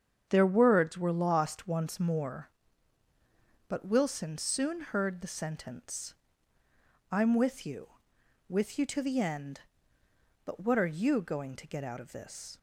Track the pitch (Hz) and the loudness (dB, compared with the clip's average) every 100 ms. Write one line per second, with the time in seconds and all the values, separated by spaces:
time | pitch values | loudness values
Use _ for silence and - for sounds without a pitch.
0 | _ _ _ 190 190 196 247 196 160 180 | _ _ _ 6 6 8 8 8 4 0
1 | 175 170 175 165 151 - - 165 160 - | -2 2 2 2 2 -4 -4 -2 -2 -2
2 | 170 160 139 139 - _ _ _ _ _ | -2 0 -4 -8 -14 _ _ _ _ _
3 | _ _ _ _ _ _ _ - 190 226 | _ _ _ _ _ _ _ -8 2 2
4 | 285 - 160 156 - - 277 339 302 202 | 2 -2 -8 -6 -4 0 -2 -2 -4 -2
5 | 196 180 180 - 156 156 - 123 - - | -2 -4 -10 -6 -6 -6 -10 -14 -12 -12
6 | - - _ _ _ _ _ _ _ _ | -12 -16 _ _ _ _ _ _ _ _
7 | _ 190 226 233 254 - 156 120 - _ | _ 2 4 4 2 0 -10 -10 -12 _
8 | _ _ _ _ _ 185 208 - 277 285 | _ _ _ _ _ -2 0 -2 -2 -2
9 | 269 262 180 147 143 143 - _ _ _ | -2 0 0 -4 -8 -12 -18 _ _ _
10 | _ _ _ _ - - 202 247 170 156 | _ _ _ _ -12 -6 0 2 2 0
11 | 240 269 170 147 139 127 - 151 135 123 | 2 0 0 -6 -6 -12 -10 -8 -6 -10
12 | 120 120 - - - - | -12 -14 -14 -16 -16 -16